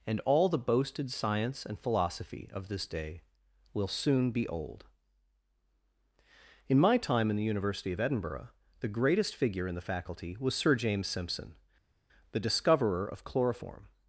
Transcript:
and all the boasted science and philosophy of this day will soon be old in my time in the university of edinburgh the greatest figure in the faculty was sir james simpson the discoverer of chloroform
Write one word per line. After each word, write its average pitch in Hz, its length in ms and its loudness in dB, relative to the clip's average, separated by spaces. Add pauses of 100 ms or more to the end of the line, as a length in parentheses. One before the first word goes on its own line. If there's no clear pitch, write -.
and 110 200 0
all 160 240 4
the 165 100 0
boasted 127 520 0
science 110 540 -2
and 104 140 -8
philosophy - 720 -2
of 95 160 -8
this 98 180 -4
day 80 360 -6 (500)
will 101 160 -2
soon 131 420 2
be 117 160 -2
old - 380 -8 (1800)
in 135 100 8
my 208 180 8
time 117 340 2
in 104 60 2
the 104 60 0
university 101 480 -2
of 90 100 -2
edinburgh 110 500 -4 (300)
the 117 80 -4
greatest 131 460 0
figure 92 320 0
in 90 80 -4
the 90 60 -4
faculty 90 580 -6
was 127 160 -2
sir 151 200 4
james 107 320 0
simpson - 500 -8 (760)
the 117 80 -2
discoverer 107 680 2
of - 160 -12
chloroform - 680 -4 (180)